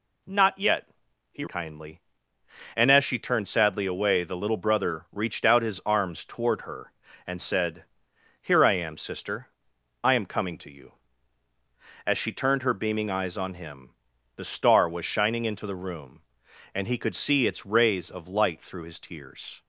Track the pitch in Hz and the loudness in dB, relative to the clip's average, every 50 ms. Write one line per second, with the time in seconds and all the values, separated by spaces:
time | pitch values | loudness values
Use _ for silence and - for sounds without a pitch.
0 | _ _ _ _ _ - 196 202 196 196 - - - - 95 - _ _ _ _ | _ _ _ _ _ -6 2 4 4 4 2 0 2 2 2 2 _ _ _ _
1 | _ _ _ _ _ _ _ - 143 - - 90 82 80 78 76 78 78 80 _ | _ _ _ _ _ _ _ -8 -8 -6 -4 -6 -6 -6 -8 -10 -12 -14 -14 _
2 | _ _ _ _ _ _ _ _ _ _ - - - - - 113 117 135 139 143 | _ _ _ _ _ _ _ _ _ _ -20 -20 -20 -8 0 2 4 6 6 4
3 | 135 - 139 - - - 123 113 101 - - 117 107 104 95 104 98 95 90 92 | 4 2 -6 -6 -2 -2 0 0 0 0 2 4 4 4 4 0 -2 0 0 0
4 | 104 104 98 90 87 80 92 90 98 107 113 92 87 107 107 104 95 87 82 78 | 2 4 4 2 2 0 -4 -4 0 -2 -2 0 2 0 2 2 2 -2 -2 -4
5 | - _ - 101 110 113 - - - 110 120 120 113 113 98 - _ 104 107 104 | -10 _ -6 -4 -4 -4 -4 0 4 4 4 4 4 0 -6 -4 _ 2 2 2
6 | 98 90 82 - - - - - 117 120 110 98 - 90 73 65 65 - _ _ | 2 -2 -6 -10 -14 -12 -8 -2 0 0 0 0 -4 -12 -12 -12 -14 -18 _ _
7 | _ - - - _ - 92 87 - - 104 92 87 85 80 82 - _ _ _ | _ -20 -20 -16 _ -10 -8 -8 -4 -2 0 0 0 0 -4 -8 -20 _ _ _
8 | _ _ _ _ _ _ _ _ _ - 180 165 143 113 101 90 87 80 80 - | _ _ _ _ _ _ _ _ _ 2 4 6 6 6 4 2 -2 -4 -8 -10
9 | - - 90 - - - 104 113 123 _ _ _ _ _ _ _ _ _ _ _ | -8 -8 -8 -8 -6 -6 -8 -8 -8 _ _ _ _ _ _ _ _ _ _ _
10 | - 127 131 120 101 - - 117 98 92 82 - - - 71 69 65 - _ _ | 0 2 2 2 0 -2 -2 -2 -2 -2 -4 -8 -14 -18 -18 -20 -20 -20 _ _
11 | _ _ _ _ _ _ _ _ _ _ _ _ _ _ _ _ _ - - - | _ _ _ _ _ _ _ _ _ _ _ _ _ _ _ _ _ -20 -20 -8
12 | - 101 101 - - 117 98 - - 135 135 131 131 131 113 95 110 107 107 110 | -2 -2 -2 0 -2 -6 -4 -2 0 0 0 2 0 -2 -2 0 -2 -2 0 0
13 | 107 104 95 95 92 92 87 104 92 95 90 87 87 76 71 67 65 64 _ _ | -2 -2 -2 -2 -2 -4 -4 -4 -6 -6 -6 -10 -10 -12 -12 -14 -18 -20 _ _
14 | _ _ _ _ _ _ _ - 113 - - - - 123 113 104 90 85 85 87 | _ _ _ _ _ _ _ -12 -10 -10 -8 2 6 8 8 8 6 4 0 -4
15 | 85 - - 110 104 110 117 117 117 110 107 - 104 101 95 90 92 92 87 78 | -4 -4 0 0 0 0 0 -2 -2 -4 -4 -4 -6 -8 -6 -6 -6 -6 -6 -6
16 | 71 62 71 - _ _ _ _ _ _ - - - - _ 98 98 113 123 120 | -10 -14 -20 -20 _ _ _ _ _ _ -20 -20 -20 -8 _ -4 -2 -2 -2 0
17 | - - - - - - 147 139 123 101 92 - - 101 104 117 120 113 101 92 | 0 -2 -2 -2 0 2 2 4 2 2 0 -4 -6 2 4 4 4 4 2 0
18 | 85 - - 92 82 90 95 104 107 95 - - - - - 90 82 85 82 - | -4 -8 -10 -10 -10 -2 2 2 2 2 2 -6 -14 -12 -10 -10 -10 -10 -12 -14
19 | - - 87 76 69 65 69 - - - - - _ | -14 -12 -12 -14 -12 -16 -18 -16 -16 -16 -16 -18 _